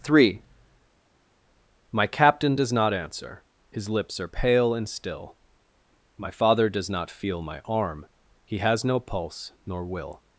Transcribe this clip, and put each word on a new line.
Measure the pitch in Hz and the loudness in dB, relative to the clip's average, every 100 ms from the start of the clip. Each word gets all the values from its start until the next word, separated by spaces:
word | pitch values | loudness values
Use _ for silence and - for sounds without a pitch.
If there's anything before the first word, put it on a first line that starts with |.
Three, | - 151 113 101 - _ _ _ _ _ _ _ _ _ _ _ _ _ _ | 6 6 6 4 -16 _ _ _ _ _ _ _ _ _ _ _ _ _ _
My | 110 104 | -2 -2
Captain | - 147 147 147 | 6 6 6 0
does | 139 127 | 2 0
not | 120 107 | 2 2
answer, | 98 78 - 60 - _ _ _ | 0 -6 -12 -14 -16 _ _ _
his | - 101 | -10 -4
lips | 107 98 - | -4 -4 -8
are | 87 | -8
pale | - 127 123 120 | -2 2 4 2
and | 117 107 | 0 -6
still: | - 92 73 - _ _ _ _ _ _ _ _ - | -8 -10 -10 -14 _ _ _ _ _ _ _ _ -12
My | 92 | -12
father | - 113 113 110 | 2 4 4 2
does | 101 92 | 0 -4
not | 92 82 | -6 -6
feel | - 98 87 | -6 -6 -4
my | 80 76 - | -8 -12 -4
arm, | 110 95 76 - _ _ _ | -2 -2 -6 -16 _ _ _
he | _ 104 | _ -2
has | 110 113 | 0 0
no | 127 127 | 0 -2
pulse | - 98 85 - - _ | -2 -6 -6 -12 -18 _
nor | - 90 90 | -10 -8 -6
will. | 90 78 - _ | -8 -8 -14 _